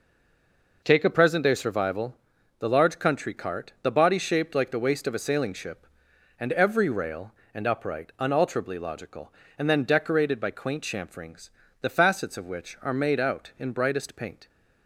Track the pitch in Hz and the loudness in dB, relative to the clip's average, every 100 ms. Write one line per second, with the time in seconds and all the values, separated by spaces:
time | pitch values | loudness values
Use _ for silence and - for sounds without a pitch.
0 | _ _ _ _ _ _ _ _ - 151 | _ _ _ _ _ _ _ _ 4 6
1 | - - 165 165 139 127 117 104 95 95 | 6 6 4 6 2 2 0 2 0 0
2 | 120 - _ _ _ _ 113 131 165 - | -6 -8 _ _ _ _ 0 4 4 2
3 | 165 139 - 95 95 90 - _ 127 117 | -2 0 -6 -8 -6 -6 -10 _ 0 4
4 | 170 190 - 165 160 139 127 120 127 139 | 4 2 0 -2 0 -2 -2 -2 0 0
5 | - 113 - 147 120 92 90 82 _ _ | -2 -4 -2 -2 -2 -6 -12 -14 _ _
6 | _ _ _ _ 120 160 202 226 185 104 | _ _ _ _ -4 2 2 2 0 0
7 | 80 80 98 _ _ 110 107 113 101 78 | -4 -6 -12 _ _ -4 -2 -2 -4 -8
8 | 82 - 131 143 160 - 92 90 85 78 | -10 -6 -2 2 2 0 -6 -8 -8 -10
9 | - - 69 _ - - 147 147 123 151 | -14 -16 -18 _ -20 -4 0 2 4 2
10 | - 160 147 127 107 - 131 151 - 107 | 2 0 2 0 -4 -4 -8 -6 -6 -8
11 | 85 - 82 82 - _ _ _ 123 - | -8 -12 -16 -18 -20 _ _ _ -2 4
12 | 180 190 101 - 90 87 - - 135 131 | 4 4 -8 -10 -8 -10 -10 -10 -6 -2
13 | 147 135 131 92 - - 131 123 131 139 | 0 0 0 -4 -10 -10 -6 -2 0 -2
14 | - - 113 - - _ _ _ | -6 -10 -12 -12 -20 _ _ _